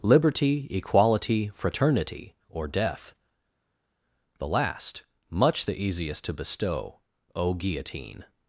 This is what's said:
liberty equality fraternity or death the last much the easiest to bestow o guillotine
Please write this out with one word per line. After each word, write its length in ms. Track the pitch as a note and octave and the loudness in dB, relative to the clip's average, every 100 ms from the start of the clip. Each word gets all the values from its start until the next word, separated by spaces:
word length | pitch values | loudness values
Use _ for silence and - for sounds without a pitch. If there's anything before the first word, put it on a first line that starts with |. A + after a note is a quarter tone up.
liberty 600 | G2+ D3 D#3 - C#3 C#3+ C#3 | 6 6 6 2 0 0 -2
equality 800 | F#2+ - G2 A2 G#2+ - A2 G#2 | -6 4 6 6 4 2 0 0
fraternity 800 | - F#2+ - D3 B2 - - - _ _ | -2 -4 2 2 2 0 -8 -14 _ _
or 180 | E2 D#2 | -6 -4
death 460 | F#2 G#2 D2 - _ _ _ _ _ _ _ _ _ _ _ _ _ | -2 -2 -4 -16 _ _ _ _ _ _ _ _ _ _ _ _ _
the 80 | C#2+ | -2
last 580 | G#2 A2+ - - - _ _ _ | 0 0 -4 -10 -10 _ _ _
much 360 | E2+ C#3 - | 2 2 2
the 120 | - E2+ | -4 -2
easiest 480 | G2+ F2 D#2 D2 - | -2 -2 -4 -6 -6
to 60 | |
bestow 680 | D2 C#2+ - G2 D2+ G1+ - _ _ _ | -6 -6 -4 -2 -2 -6 -16 _ _ _
o 200 | - F2+ | -2 -2
guillotine 680 | F2+ F#2+ D2+ C2+ D2 A1 G1+ - _ | 0 -2 -4 -6 -8 -12 -16 -18 _